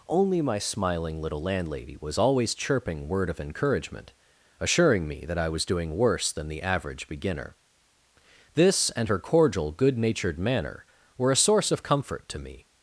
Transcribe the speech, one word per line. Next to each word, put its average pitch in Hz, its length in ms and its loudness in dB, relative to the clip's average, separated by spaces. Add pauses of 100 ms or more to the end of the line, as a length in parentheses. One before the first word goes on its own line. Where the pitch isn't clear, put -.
Only 185 340 2
my 117 180 0
smiling 82 600 -2
little 78 200 -4
landlady 76 600 -4
was 76 160 -4
always 120 380 2
chirping 82 520 -2
word 92 220 0
of 85 100 -6
encouragement, 78 720 -4 (460)
assuring 104 480 4
me 71 180 -8
that 82 120 -2
I 82 120 0
was 80 160 -2
doing 82 300 -2
worse 101 360 2
than 78 160 -8
the 76 140 -8
average 73 460 -4
beginner. 78 480 -6 (1000)
This 185 360 4
and 113 180 -2
her 98 120 2
cordial, 104 520 2
good 127 280 2
natured 107 400 -2
manner 92 460 -2 (320)
were 127 140 2
a 135 60 2
source 208 340 4
of 160 120 0
comfort - 460 -2
to - 100 -8
me. 67 300 -14 (140)